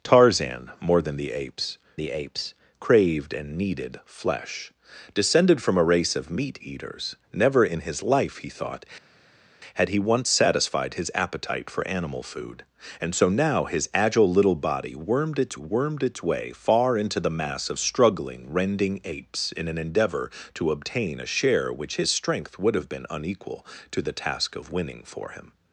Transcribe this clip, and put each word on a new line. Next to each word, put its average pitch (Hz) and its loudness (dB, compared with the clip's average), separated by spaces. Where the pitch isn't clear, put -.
Tarzan, 80 6
more 85 4
than 73 -4
the 69 -4
apes 65 -8
the 78 -6
apes, - -8
craved 87 4
and 73 -8
needed 76 -4
flesh. - -6
Descended 160 4
from 95 2
a 85 6
race 87 4
of 67 -6
meat 131 -4
eaters, - -12
never 120 6
in 80 -2
his 78 -6
life, 117 0
he - -10
thought, - -10
had 92 2
he 98 0
once 113 2
satisfied 71 2
his 85 -6
appetite 78 -4
for - -4
animal 78 -6
food; 60 -14
and 87 -4
so 98 4
now 113 2
his 78 -4
agile 104 4
little 95 6
body 69 -4
wormed 135 -2
its 127 -4
wormed 131 -2
its 123 -4
way 62 -2
far 117 2
into 104 -2
the 85 0
mass 76 -4
of 71 -4
struggling, 69 2
rending 95 0
apes - -8
in 82 -6
an 80 -4
endeavor 82 0
to 80 0
obtain 76 -4
a 62 -10
share 76 2
which 73 -6
his - 0
strength - -4
would 104 2
have 71 -2
been 65 -10
unequal 80 -8
to 92 -4
the 73 -4
task - -6
of - -12
winning 69 -4
for - -12
him. 50 -18